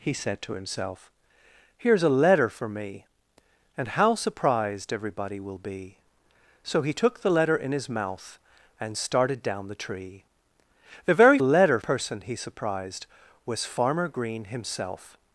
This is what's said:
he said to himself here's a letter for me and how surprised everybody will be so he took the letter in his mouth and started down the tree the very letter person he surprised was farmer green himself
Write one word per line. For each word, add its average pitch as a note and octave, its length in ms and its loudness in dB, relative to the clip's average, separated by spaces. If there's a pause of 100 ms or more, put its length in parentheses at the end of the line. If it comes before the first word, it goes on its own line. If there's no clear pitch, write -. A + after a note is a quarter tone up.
he D3 120 -2
said G2+ 280 -4
to - 120 -8
himself F#2+ 580 -8 (640)
here's A3+ 240 4
a E3 80 4
letter C#3+ 400 6
for - 180 -8
me G#2 380 -10 (720)
and C3 120 -6
how A3 260 4
surprised A2 760 0
everybody G2+ 480 -6
will G2 200 -10
be F#2+ 360 -10 (680)
so - 180 0
he C#3+ 100 -2
took - 300 0
the G#3 80 0
letter D#3+ 260 4
in C3+ 160 -4
his C#3 160 -4
mouth G2+ 520 -8 (400)
and A2 180 -6
started B2+ 460 0
down G2+ 240 -4
the G#2 80 -10
tree F#2+ 500 -12 (800)
the F3+ 80 2
very A#3+ 260 8
letter C#3+ 420 6
person A#2+ 400 -4
he B2 120 -8
surprised G2 680 -8 (400)
was A2+ 220 -6
farmer D3+ 420 0
green A2+ 360 -6
himself G2 760 -10 (160)